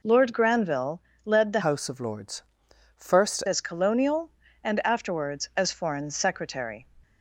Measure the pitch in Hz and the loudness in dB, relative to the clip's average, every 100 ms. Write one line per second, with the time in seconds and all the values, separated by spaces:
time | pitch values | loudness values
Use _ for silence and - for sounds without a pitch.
0 | 220 240 262 233 226 240 185 135 131 170 | 4 4 4 4 2 4 2 0 -2 -6
1 | _ _ 214 214 214 208 165 143 - 131 | _ _ 2 2 4 2 0 0 -4 -8
2 | 117 107 101 - _ _ _ - _ _ | -8 -8 -12 -14 _ _ _ -20 _ _
3 | - 180 208 - 202 175 - 170 190 233 | 4 4 4 -2 -2 -2 -4 -2 0 2
4 | 277 311 330 _ _ _ 226 214 - 233 | 0 0 -4 _ _ _ -4 -2 0 -2
5 | - 165 143 143 - - 185 - 170 143 | -2 -4 -4 -6 -6 -2 -2 -4 -6 -4
6 | 147 - 190 - 165 135 117 107 - - | -6 -2 -2 -2 -10 -6 -8 -10 -18 -20
7 | _ _ | _ _